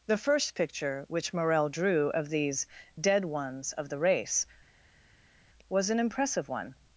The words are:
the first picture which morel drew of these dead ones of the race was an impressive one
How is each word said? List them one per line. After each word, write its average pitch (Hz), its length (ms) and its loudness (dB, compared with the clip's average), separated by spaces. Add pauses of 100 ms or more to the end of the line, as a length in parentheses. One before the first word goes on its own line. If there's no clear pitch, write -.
the 214 100 4
first 285 380 2
picture 143 540 -2
which 165 220 -2
morel 160 380 2
drew 160 400 2
of 151 200 -2
these 147 360 0 (360)
dead 196 240 4
ones 135 480 -6
of 143 160 -6
the 143 100 -6
race 160 480 0 (1200)
was 190 220 0
an 226 100 2
impressive 233 480 0
one 127 280 -8 (200)